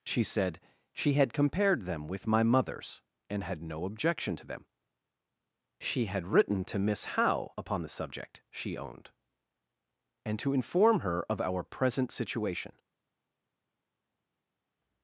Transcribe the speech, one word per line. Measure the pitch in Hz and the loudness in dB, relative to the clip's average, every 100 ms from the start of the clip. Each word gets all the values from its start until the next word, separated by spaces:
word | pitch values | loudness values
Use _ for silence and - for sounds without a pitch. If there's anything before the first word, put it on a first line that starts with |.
She | - - | -2 0
said, | 107 110 92 78 _ _ _ | 2 2 0 -2 _ _ _
she | - 147 | -2 2
had | 139 131 | 4 4
compared | - 143 185 202 156 | 4 2 4 2 2
them | 90 80 76 | 0 -4 -4
with | 95 110 | -4 2
my | 110 | 4
mother's, | 113 127 - - - - _ _ _ | 6 4 2 -6 -10 -14 _ _ _
and | 104 | -6
had | 92 85 | -4 -6
no | 82 80 | -6 -4
objection | 92 107 160 170 - 82 | -6 -2 -2 0 -4 -6
to | 71 | -6
them. | 62 - _ _ _ _ _ _ _ _ _ _ _ | -12 -12 _ _ _ _ _ _ _ _ _ _ _
She | - 135 107 | -4 -2 0
had | 98 87 | -2 2
written | 156 - 98 | 2 4 0
to | 90 101 | 0 0
Miss | 101 104 | 0 0
Howe | - - 226 73 50 - | -2 0 0 0 -4 -10
upon | - 98 | -4 -4
the | 80 | -4
subject, | - 76 - - - _ | -6 -8 -8 -12 -18 _
she | - 104 78 | -10 -6 -6
owned; | 67 52 - _ _ _ _ _ _ _ _ _ _ _ | -8 -12 -20 _ _ _ _ _ _ _ _ _ _ _
and | 107 110 | -6 -2
to | 139 | 0
inform | 135 - 175 220 208 | 0 0 4 6 6
her | 101 87 - | 2 0 0
of | 107 | -2
our | 87 92 | 0 -2
present | 82 - 127 135 127 | -4 0 0 2 -2
situation. | - 113 117 104 87 - _ _ _ _ _ _ _ _ _ _ _ _ _ _ _ _ _ _ _ _ _ _ _ | -2 -4 -2 -2 -4 -8 _ _ _ _ _ _ _ _ _ _ _ _ _ _ _ _ _ _ _ _ _ _ _